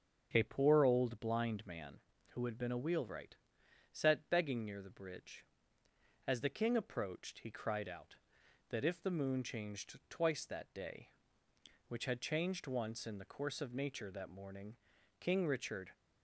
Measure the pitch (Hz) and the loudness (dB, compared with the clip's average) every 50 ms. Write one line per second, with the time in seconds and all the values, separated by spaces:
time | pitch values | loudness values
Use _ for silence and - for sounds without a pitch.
0 | _ _ _ _ _ _ - 117 110 - - - 135 143 151 151 143 127 123 123 | _ _ _ _ _ _ 4 4 4 4 2 4 6 8 8 8 8 8 6 6
1 | 127 117 113 107 - 113 113 117 117 117 110 101 104 98 85 82 76 71 76 - | 4 0 -2 -2 0 0 2 2 2 0 -2 -4 -6 -8 -8 -8 -8 -10 -12 -16
2 | _ _ _ _ _ - - 123 120 120 113 120 123 120 123 123 131 160 175 165 | _ _ _ _ _ -10 -4 -4 -2 -2 -2 -2 -2 -2 -2 -2 0 0 0 0
3 | 123 104 85 73 73 - - _ _ _ _ _ _ _ - - - _ _ - | 0 -2 -6 -8 -8 -12 -18 _ _ _ _ _ _ _ -20 -20 -20 _ _ 4
4 | - 156 156 - - _ 175 175 175 147 127 117 110 104 101 101 95 98 - - | 4 4 4 4 2 _ 2 2 4 2 0 0 -2 -4 -6 -8 -10 -10 -12 -10
5 | 98 92 90 90 _ - - - - _ _ _ _ _ _ _ _ _ _ _ | -10 -8 -8 -10 _ -14 -18 -18 -18 _ _ _ _ _ _ _ _ _ _ _
6 | _ _ _ _ _ - 131 120 123 139 - - 214 233 240 226 - - - 131 | _ _ _ _ _ 0 0 2 0 -2 0 2 2 4 4 2 2 0 -2 -2
7 | 107 95 92 - - - - - - 113 - - - 113 107 107 104 98 87 82 | -2 -2 -4 -8 -10 -14 -14 -10 -10 -10 -10 -4 -2 0 0 0 -2 -4 -8 -10
8 | 73 _ - - _ _ _ _ _ - _ _ _ _ - 113 117 165 180 - | -12 _ -20 -20 _ _ _ _ _ -20 _ _ _ _ -2 2 2 2 0 2
9 | - 196 180 160 139 135 131 131 123 - - 113 107 104 104 101 - - - - | -2 0 2 4 4 4 2 2 0 -2 -4 -4 -4 -4 -6 -8 -10 -12 -14 -18
10 | _ _ - - 165 165 156 - - - 98 80 - _ _ 98 92 82 - - | _ _ -2 2 2 2 2 2 -4 -6 -6 -6 -6 _ _ -6 -6 -6 -6 -10
11 | - - _ _ _ _ _ _ _ _ _ _ _ - - _ _ _ 120 117 | -14 -18 _ _ _ _ _ _ _ _ _ _ _ -20 -20 _ _ _ -8 -4
12 | - 131 123 123 - - 156 156 170 185 190 170 - 139 131 123 113 110 113 - | -2 -2 -2 -2 -2 -2 0 0 0 0 -2 -4 -4 -2 -2 0 0 -2 -4 -6
13 | - 117 107 98 90 _ - - 143 143 - - 147 120 123 127 143 143 - - | -6 -6 -6 -8 -10 _ -8 -4 -4 -4 -2 -4 -6 -4 -2 -2 -2 -2 -4 -6
14 | 104 98 92 98 95 - 92 95 98 98 98 98 98 104 117 _ _ _ _ _ | -8 -6 -6 -6 -8 -8 -10 -12 -10 -10 -10 -10 -10 -12 -14 _ _ _ _ _
15 | _ _ _ _ - 175 185 190 180 156 135 120 - - 117 95 92 - - _ | _ _ _ _ 0 2 2 2 4 2 0 0 -2 -4 -4 -6 -6 -10 -16 _
16 | _ _ _ _ | _ _ _ _